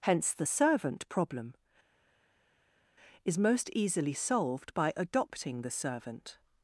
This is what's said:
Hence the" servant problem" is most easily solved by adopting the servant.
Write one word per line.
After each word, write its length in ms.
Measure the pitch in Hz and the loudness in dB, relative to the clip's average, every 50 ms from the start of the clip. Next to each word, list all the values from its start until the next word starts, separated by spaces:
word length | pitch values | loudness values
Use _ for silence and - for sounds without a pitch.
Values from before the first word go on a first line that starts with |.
Hence 320 | - 196 185 165 - - - | 4 4 4 4 4 -2 -2
the" 140 | - 160 | -2 -2
servant 640 | - - - 285 311 320 240 - 143 - - - _ | -2 2 4 4 4 4 4 2 -2 -4 -4 -10 _
problem" 460 | - 190 170 - - 123 113 120 - _ _ _ _ _ _ _ _ _ _ _ _ _ _ _ _ _ _ _ _ _ _ _ _ _ _ _ _ - - - - - _ | -2 -2 -2 0 -4 -8 -8 -10 -14 _ _ _ _ _ _ _ _ _ _ _ _ _ _ _ _ _ _ _ _ _ _ _ _ _ _ _ _ -20 -20 -20 -20 -6 _
is 140 | 196 165 180 | -2 0 2
most 320 | 202 214 240 240 - - | 4 4 4 2 0 -2
easily 400 | - 226 208 190 - 175 147 143 | 0 0 0 2 0 0 0 0
solved 640 | 139 - - - 254 233 170 127 127 135 - - - | -2 -2 -2 0 2 2 2 0 -2 -4 -8 -6 -2
by 180 | 175 156 151 - | 0 0 0 0
adopting 680 | - 180 - - - - - - - - 147 123 123 | -2 -4 0 0 -2 -2 -2 -6 -10 -8 -6 -6 -6
the 80 | 120 123 | -6 -6
servant. 680 | - - - 139 123 120 - 123 113 - _ - - _ _ _ _ _ | -6 -4 -4 -4 -6 -6 -8 -10 -12 -10 _ -18 -18 _ _ _ _ _